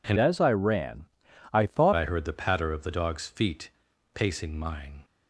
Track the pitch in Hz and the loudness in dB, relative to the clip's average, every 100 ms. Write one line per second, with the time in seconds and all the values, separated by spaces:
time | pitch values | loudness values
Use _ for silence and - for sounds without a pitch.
0 | - 104 139 180 156 104 101 104 65 57 | 2 4 4 4 2 4 2 0 -2 -10
1 | 78 _ _ - - 110 107 - 170 185 | -18 _ _ -20 0 2 2 4 4 4
2 | 80 85 78 - - 92 80 78 - 85 | 0 -2 -4 -4 0 0 0 -4 -4 -2
3 | 85 80 - - 107 78 - _ _ _ | -2 -4 -10 -2 -2 -2 -14 _ _ _
4 | _ - 104 80 80 78 80 76 71 71 | _ -2 -2 -2 -8 -6 -6 -8 -12 -18
5 | - _ | -20 _